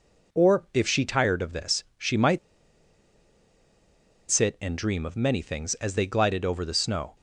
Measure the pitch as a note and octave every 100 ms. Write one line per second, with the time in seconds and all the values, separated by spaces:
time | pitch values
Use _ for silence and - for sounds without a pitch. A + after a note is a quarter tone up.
0 | _ _ _ D#3+ F3+ G3 - C3 G#2+ -
1 | B2 C#3 A2+ F2+ F2 F2 - - - _
2 | - A#2 B2+ F3+ _ _ _ _ _ _
3 | _ _ _ _ _ _ _ _ _ _
4 | _ _ - - G#2 - F#2+ E2+ G#2+ F#2
5 | D#2+ F#2+ C3 A2+ - D#2 D#2+ - G#2+ G2
6 | F#2+ A2 G#2 F#2+ F2+ F2 E2 D#2+ - F#2
7 | C#2 _